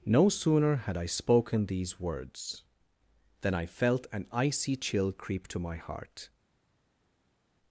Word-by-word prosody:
No 150 - +7
sooner 155 -6 +4
had 95 -4 -3
I 85 - -4
spoken 110 +4 +3
these 95 -1 -3
words, 80 -7 -7 0.8
than 100 - 0
I 85 -2 -2
felt 125 +7 0
an 100 -4 -6
icy 135 +3 +1
chill 100 -7 -1
creep 95 -1 -7
to - - -5
my 85 -1 -6
heart. 80 - -12
100 Hz, 130 wpm, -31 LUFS, 90-130 Hz, 0.8 s, No